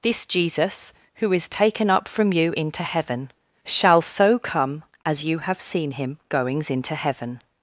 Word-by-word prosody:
This 230 0 +2
Jesus 170 0 0 0.2
who 220 -3 -2
is 180 -3 +1
taken 215 0 +1
up 190 - +2
from 210 -3 0
you 165 0 +2
into 160 +2 -3
heaven, 135 -7 -4 0.4
shall 170 -3 +6
so 205 +8 +4
come 145 - -3 0.2
as 155 -1 -1
you 160 +1 -1
have 185 +3 -4
seen 160 -6 +2
him 135 +1 -8
goings 140 +2 -2
into 130 +4 -2
heaven. 125 -5 -5
160 Hz, 165 wpm, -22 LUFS, 140-185 Hz, 0.4 s, shall